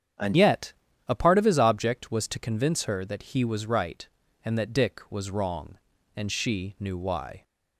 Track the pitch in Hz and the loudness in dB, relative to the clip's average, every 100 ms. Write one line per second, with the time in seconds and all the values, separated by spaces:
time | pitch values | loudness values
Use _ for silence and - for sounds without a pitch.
0 | _ - 101 151 196 117 - _ _ _ | _ -6 2 6 6 4 -6 _ _ _
1 | - 123 170 190 214 151 113 110 113 120 | -6 2 4 6 4 6 4 4 -2 -2
2 | - 113 - - - 110 143 170 - 95 | -4 -4 -4 -8 -4 -2 0 -2 -4 -6
3 | 95 104 - 131 120 107 107 117 87 - | -6 -10 -4 -2 0 -2 0 -2 -2 -8
4 | - _ _ _ 113 113 107 117 113 - | -18 _ _ _ -4 -2 0 2 0 -2
5 | - 107 98 101 95 82 78 87 _ _ | -10 -8 -6 -2 -2 -4 -8 -18 _ _
6 | _ - 104 - 131 101 95 - 98 90 | _ -8 -6 -2 -2 -2 -6 -8 -6 -4
7 | 92 85 67 - _ _ _ | -2 -4 -6 -16 _ _ _